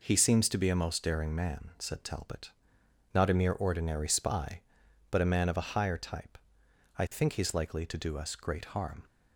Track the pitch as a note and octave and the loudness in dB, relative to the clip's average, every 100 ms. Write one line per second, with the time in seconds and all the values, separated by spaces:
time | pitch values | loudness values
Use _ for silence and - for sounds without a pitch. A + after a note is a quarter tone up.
0 | - G2+ - A2+ G#2+ G2 F#2 F2+ E2 - | 4 4 6 6 4 2 2 2 0 0
1 | E2+ D#2+ D#2 D#2+ F2 C#2+ - - - - | -2 0 -2 -2 -2 -4 -12 -12 -10 -8
2 | - - - - - _ _ _ _ _ | -8 -10 -10 -12 -14 _ _ _ _ _
3 | _ F#2 F#2+ F#2 F2+ - F#2+ E2+ E2 D2+ | _ 2 4 6 4 2 0 0 -2 -2
4 | D2+ - D2 F2 C#2+ - _ _ _ _ | 0 0 0 -2 -4 -10 _ _ _ _
5 | _ G2 F2 F2+ F2 E2+ - G#2 G2+ E2+ | _ 2 4 4 2 0 -2 -2 -2 -4
6 | - - - - _ _ _ _ _ - | -6 -12 -12 -20 _ _ _ _ _ -4
7 | F#2+ - - - E2+ F2 D#2+ D#2 E2 E2 | -4 0 0 0 -2 -2 -2 -4 -6 -4
8 | E2 D2 D#2+ - - D2+ - G#2 F2+ D2+ | -4 -4 -6 -8 -6 -6 -6 -6 -6 -10
9 | - _ _ | -18 _ _